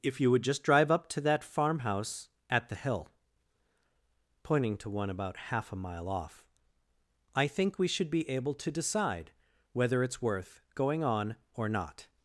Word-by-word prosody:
'If 135 Hz, -2 st, -1 dB
you 130 Hz, -3 st, +6 dB
would 125 Hz, -1 st, +6 dB
just 140 Hz, +3 st, 0 dB
drive 150 Hz, +1 st, +8 dB
up 165 Hz, 0 st, +4 dB
to 150 Hz, -, -3 dB
that 150 Hz, 0 st, +3 dB
farmhouse 125 Hz, -10 st, -1 dB, 0.2 s
at -, -, +2 dB
the -, -, -6 dB
hill,' -, -, -3 dB, 1.3 s
pointing 125 Hz, -9 st, +2 dB
to 110 Hz, +1 st, -10 dB
one 100 Hz, -1 st, -3 dB
about 95 Hz, -1 st, -6 dB
half -, -, -4 dB
a -, -, -6 dB
mile 90 Hz, -2 st, -8 dB
off, 90 Hz, -9 st, -6 dB, 0.9 s
'I 135 Hz, +2 st, +4 dB
think 195 Hz, +6 st, 0 dB
we 185 Hz, -1 st, +3 dB
should 175 Hz, -2 st, 0 dB
be 165 Hz, -1 st, 0 dB
able 130 Hz, +2 st, -1 dB
to 145 Hz, +4 st, -4 dB
decide 160 Hz, -, -1 dB, 0.4 s
whether 125 Hz, +1 st, +3 dB
it's 125 Hz, 0 st, -3 dB
worth 100 Hz, -5 st, -3 dB
going 145 Hz, +4 st, +1 dB
on 110 Hz, -5 st, 0 dB, 0.2 s
or 115 Hz, -3 st, -2 dB
not.' 100 Hz, -8 st, -4 dB
130 Hz, 170 wpm, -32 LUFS, 105-150 Hz, 1.3 s, drive